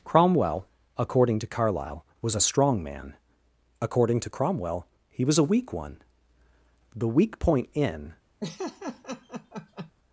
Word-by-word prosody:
Cromwell, 165 -2 +4 0.3
according 125 -4 +3
to 115 - -8
Carlyle, 110 -6 -3 0.2
was 115 -1 -1
a 105 - 0
strong 140 -7 +4
man. 70 -3 -12 0.7
According 120 -1 +2
to - - -7
Cromwell, 85 0 -3 0.2
he 125 - -3
was 155 +3 +4
a 165 - +7
weak 225 - 0
one. 75 -4 -9 0.9
The 115 - -2
weak 170 - +2
point 145 -8 +1
in 80 - -3
120 Hz, 120 wpm, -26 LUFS, 100-150 Hz, 0.9 s, a